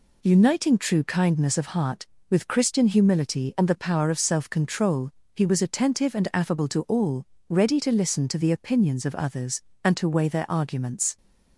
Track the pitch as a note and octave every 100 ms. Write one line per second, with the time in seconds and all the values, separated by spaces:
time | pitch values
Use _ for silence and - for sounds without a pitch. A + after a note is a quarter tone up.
0 | _ _ F#3 F3+ A#3 E4 D#4 A#3 - E3
1 | D3 F3+ F3+ D3+ C#3+ E3 C#3+ F3 C3+ C3
2 | - - _ F#3 - A#3+ A#3+ - A#3 G#3
3 | G3 F3 C#3+ C#3 C3 - F3+ F3 F3 E3
4 | D#3 D#3+ - D#3+ - D#3+ D3+ - G#3 C#3
5 | C3 - _ - F#3+ F#3 F#3 - C4+ B3
6 | C#4 A3+ F#3 F#3 E3+ D#3 D3 E3 - A#3
7 | F#3+ C3 - - _ E3+ A3 D4 C4+ A3+
8 | F3+ - C#3 E3 D#3+ E3 - B3 F3 C3
9 | C#3+ - D3 C3 B2+ - - - F#3 F3+
10 | E3+ E3 D#3 D#3+ - E3 D3 C3 B2 A#2+
11 | - - _ _ _